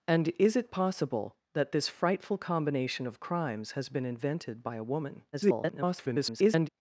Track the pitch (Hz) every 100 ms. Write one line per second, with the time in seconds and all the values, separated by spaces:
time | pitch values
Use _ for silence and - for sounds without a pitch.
0 | - 165 160 - 214 240 233 190 185 -
1 | 143 117 101 _ _ 151 143 156 - -
2 | 175 190 - 196 - 170 147 139 127 -
3 | 127 117 - 175 151 107 110 143 127 135
4 | 127 120 139 160 - 113 123 117 113 147
5 | 139 - _ 143 202 113 160 - 180 180
6 | - 123 127 113 196 165 156 _